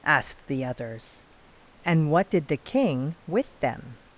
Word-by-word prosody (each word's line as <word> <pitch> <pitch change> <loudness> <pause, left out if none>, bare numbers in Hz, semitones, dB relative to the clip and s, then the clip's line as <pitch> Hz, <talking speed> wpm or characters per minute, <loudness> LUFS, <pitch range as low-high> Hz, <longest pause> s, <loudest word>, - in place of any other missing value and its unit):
Asked - - +3
the 130 -1 -2
others, 115 -2 -8 0.6
"And 160 -3 +4
what 180 +5 +4
did 175 -7 +1
the 150 - 0
King 165 - 0
with 230 - -1
them?" - - -4
155 Hz, 145 wpm, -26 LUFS, 130-180 Hz, 0.6 s, And